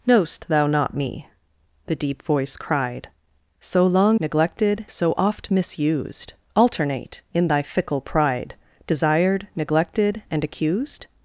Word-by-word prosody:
"Know'st 220 -10 +4
thou 150 -2 +3
not 145 -1 +1
me!" 140 +1 -5 0.6
the 160 - -2
Deep 140 -2 -4
Voice 140 -3 -1
cried, 135 -5 -3 0.5
"So 180 0 +2
long 195 +5 +5
neglected, 205 +7 0
so 170 -2 0
oft 210 +2 -1
misused 155 -6 -1 0.2
Alternate, 155 - +1
in 175 0 +2
thy 145 -2 +2
fickle 145 -3 -2
pride, 140 -3 0 0.3
Desired, 170 +5 +2
neglected, 175 +8 0
and 155 -1 -1
accused? 165 - -3
160 Hz, 125 wpm, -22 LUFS, 150-190 Hz, 0.6 s, long